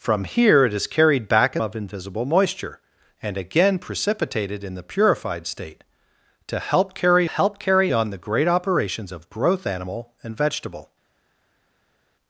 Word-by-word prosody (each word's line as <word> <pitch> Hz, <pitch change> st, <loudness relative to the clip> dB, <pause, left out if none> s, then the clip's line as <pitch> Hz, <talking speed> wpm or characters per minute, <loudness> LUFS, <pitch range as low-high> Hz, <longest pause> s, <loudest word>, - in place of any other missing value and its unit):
From 105 Hz, -3 st, 0 dB
here 150 Hz, -, +5 dB
it 115 Hz, -, -1 dB
is 105 Hz, -, -2 dB
carried 155 Hz, -8 st, +3 dB
back 120 Hz, +4 st, +4 dB
in -, -, 0 dB
of 110 Hz, 0 st, -4 dB
invisible 100 Hz, +1 st, -7 dB
moisture 185 Hz, +5 st, 0 dB, 0.4 s
and 100 Hz, -2 st, -5 dB
again 175 Hz, -, +2 dB
precipitated 110 Hz, -, -3 dB
in 95 Hz, -2 st, -9 dB
the 90 Hz, -, -10 dB
purified 130 Hz, -, 0 dB
state, 80 Hz, -2 st, -9 dB, 0.7 s
to -, -, -4 dB
help 185 Hz, 0 st, 0 dB
carry 180 Hz, -2 st, +3 dB
help 200 Hz, +5 st, -1 dB
carry 190 Hz, -1 st, +3 dB
on 115 Hz, -2 st, +1 dB
the 100 Hz, -, -9 dB
great 110 Hz, -, -1 dB
operations 175 Hz, -, -1 dB
of 85 Hz, 0 st, -14 dB
growth 175 Hz, -, 0 dB
animal 95 Hz, +6 st, -6 dB
and 115 Hz, -1 st, -8 dB
vegetable. 150 Hz, +5 st, -4 dB
120 Hz, 150 wpm, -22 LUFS, -, 0.7 s, here